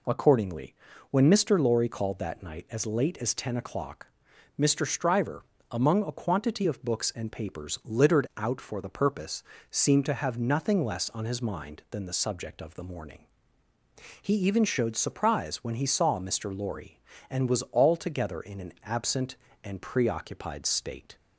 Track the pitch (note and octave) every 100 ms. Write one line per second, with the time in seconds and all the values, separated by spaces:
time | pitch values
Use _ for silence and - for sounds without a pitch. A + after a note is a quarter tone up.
0 | - A#2+ D3+ B2 G2 D#2+ C2 _ - -
1 | - C3+ C#3 G#3 - G3 B2+ A#2+ A#2+ -
2 | G2 F#2+ F2 - F2 D#2+ - A2 A2+ A2
3 | D3+ E3+ A#2+ - C3+ A#2+ - F#2 D2 -
4 | - _ _ - _ - D3 - D3 -
5 | E3+ G3 E3 D2+ - _ _ A#2 C3+ G3
6 | F3 - - F#3 A#3 G#3+ F3+ C3+ B2+ A2+
7 | - A#2+ A2+ - G#2 - D2+ - - A2+
8 | D3 D#3+ - - A2 C3 - G#2+ B2+ -
9 | C#3+ - D2+ - - - _ - - C#3
10 | C#3 C#3 C#3+ A#2 A#2+ D3+ - G3+ A#2+ F#2
11 | - A2+ A2 A#2+ A#2+ F2+ D2 D2+ _ G#2+
12 | F#2 - A2+ F#2+ E2 - E2 - F2 F2
13 | D#2 - _ _ _ _ _ _ _ -
14 | - - - G#3 F#3 G#3+ G#3+ - A#2 -
15 | C#3 - A3 G3+ D#2+ - A#2 A2+ C3+ -
16 | D#3+ G#2 F#2 - G#2 G2 G2+ D2+ D2+ _
17 | _ - - C3 B2+ B2 - A#2+ C#3+ E3
18 | F3 C#3 G#2+ E2+ - G2 F2+ - - A#2+
19 | - C3+ B2+ - _ _ G2+ G2 - B2+
20 | A#2 D#2+ - - F2 D2 - - - C2
21 | _ - _